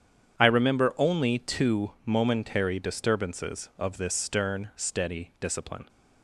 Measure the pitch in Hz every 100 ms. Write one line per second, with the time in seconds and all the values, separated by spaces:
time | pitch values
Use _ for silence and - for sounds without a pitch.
0 | _ _ _ - 117 120 127 135 127 -
1 | 147 180 123 120 - - 127 107 104 -
2 | - 110 117 113 107 104 95 92 95 -
3 | 117 107 92 - 82 - - - 95 95
4 | 90 - - 107 98 98 101 - - -
5 | 87 85 85 _ - - - 90 - _
6 | _ _